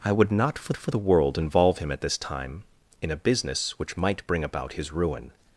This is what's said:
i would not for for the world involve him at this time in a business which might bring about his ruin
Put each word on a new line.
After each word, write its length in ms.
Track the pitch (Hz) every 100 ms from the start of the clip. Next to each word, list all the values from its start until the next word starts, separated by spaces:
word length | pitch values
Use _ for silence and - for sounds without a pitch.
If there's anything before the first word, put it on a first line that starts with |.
i 80 | 101
would 200 | 104 101
not 260 | 104 135 -
for 160 | - 151
for 160 | -
the 80 | 113
world 400 | 98 87 69 76
involve 400 | 80 90 90 92
him 140 | 76
at 80 | 69
this 180 | 80 -
time 460 | - 71 65 82 104 _ _ _
in 120 | 82
a 40 | 78
business 640 | 113 123 67 65 - -
which 180 | - -
might 300 | 92 101 -
bring 160 | 85
about 300 | 71 73 69
his 200 | - 76
ruin 400 | 80 87 64 58 _ _